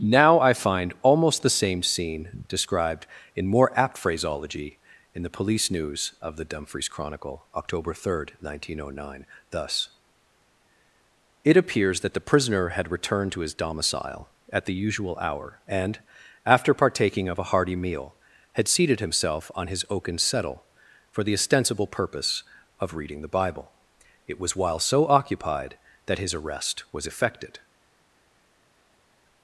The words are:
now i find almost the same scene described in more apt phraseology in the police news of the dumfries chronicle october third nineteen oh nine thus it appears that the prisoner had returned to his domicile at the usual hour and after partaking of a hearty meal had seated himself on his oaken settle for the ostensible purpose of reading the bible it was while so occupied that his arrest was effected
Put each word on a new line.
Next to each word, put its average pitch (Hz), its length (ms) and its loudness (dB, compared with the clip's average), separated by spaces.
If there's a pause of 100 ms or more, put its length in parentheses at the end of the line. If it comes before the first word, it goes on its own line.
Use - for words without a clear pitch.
now 147 360 10
i 131 140 6
find 92 500 0
almost 151 400 6
the 127 60 4
same 92 340 0
scene 80 640 -4
described 82 580 -2 (300)
in 95 100 -2
more 117 320 6
apt 127 220 0
phraseology 76 800 -4 (340)
in 85 80 -8
the 87 80 -6
police 107 400 0
news 76 500 -4
of 78 180 -8
the 80 80 -8
dumfries 73 440 -8
chronicle 73 640 -10
october 82 400 -6
third 82 480 -6
nineteen 76 400 -10
oh 71 80 -10
nine 69 380 -12 (240)
thus - 380 -4 (1500)
it 156 120 6
appears 104 440 4
that - 160 -4
the - 120 -4
prisoner 110 420 2
had 90 200 -4
returned 95 440 -2
to 90 80 -6
his 78 120 -6
domicile - 760 -4 (220)
at 101 140 -2
the 98 80 -4
usual 95 460 -4
hour 73 480 -6
and 98 320 -2 (480)
after 127 260 6
partaking 107 560 2
of 87 80 -4
a 92 120 -6
hearty 92 260 2
meal 85 400 -4 (380)
had 113 140 0
seated 151 340 2
himself 82 520 -2
on 90 140 -6
his 87 200 -6
oaken 92 300 -4
settle 87 460 -2 (480)
for 107 120 -2
the 104 100 0
ostensible 110 540 2
purpose - 540 -4 (380)
of 87 160 -6
reading 76 260 -8
the 76 140 -10
bible 92 360 -2 (540)
it - 140 -10
was 90 160 -4
while 87 240 0
so 143 260 2
occupied 90 720 0 (300)
that 92 100 0
his 90 160 -4
arrest 76 580 -8
was 73 140 -8
effected - 540 -6 (1800)